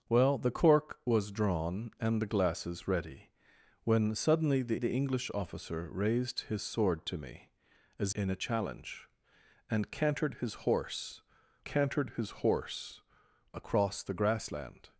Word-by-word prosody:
Well, 130 +4 +6
the 125 - +1
cork 150 +1 +5
was 110 -4 +2
drawn 100 +1 -1
and 110 -1 +1
the 110 - -3
glasses 85 -4 0
ready, 80 -7 -3 0.5
when 110 -1 +3
suddenly 155 0 +4
the 120 -2 -1
the 120 0 -1
English 130 -1 0
officer 85 -4 -5
raised 120 +6 0
his 105 -2 -4
sword 95 -7 0
to 90 - -2
me 65 -5 -13 0.5
as 100 0 0
in 100 -2 -1
a 95 - -1
challenge, 115 +2 -4 0.6
and 110 -2 -1
cantered 150 0 0
his 120 -4 -4
horse - - -2 0.4
cantered 145 0 +1
his 115 -4 -4
horse - - -2 0.5
across 100 -1 0
the 95 - -5
grassland. 105 +3 -2
110 Hz, 135 wpm, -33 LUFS, 95-125 Hz, 0.6 s, Well